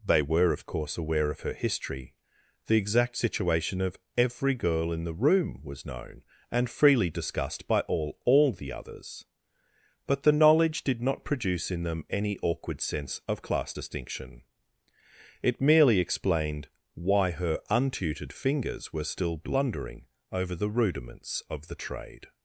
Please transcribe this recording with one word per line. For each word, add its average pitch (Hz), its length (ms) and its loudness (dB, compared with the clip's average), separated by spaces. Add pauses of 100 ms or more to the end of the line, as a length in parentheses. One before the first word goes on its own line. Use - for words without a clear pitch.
They 82 160 4
were, 80 300 2
of 73 140 -4
course, 78 320 -6
aware 78 320 0
of 73 120 -6
her 73 120 -4
history, - 600 -6 (520)
the 113 100 4
exact 110 400 0
situation 90 640 0
of 95 160 -2 (200)
every 131 380 0
girl 82 380 0
in 82 120 -4
the 82 80 -4
room 107 500 0
was 71 220 -10
known 58 380 -10 (280)
and 120 180 0
freely 131 400 4
discussed - 580 -4
by 107 140 2
all 80 440 -4
all 139 280 6
the 69 200 -8
others, 55 520 -12 (840)
but 139 160 -2
the 151 100 6
knowledge 156 500 4
did 120 180 0
not 131 240 -2
produce 95 460 -2
in 85 120 -2
them 82 260 -2
any 104 300 -2
awkward 82 420 -2
sense - 460 -6
of 107 140 -4
class - 340 -2
distinction: 64 720 -10 (1000)
it 127 200 0
merely 143 360 8
explained 78 680 0 (260)
why 95 360 2
her 82 280 -2 (120)
untutored 98 640 -2
fingers 87 580 -2
were 78 120 -2
still 82 340 -2
blundering 71 720 -4 (220)
over 92 240 -2
the 101 160 -2
rudiments 69 800 -2
of 76 200 -8
the - 80 -8
trade. 57 500 -10 (180)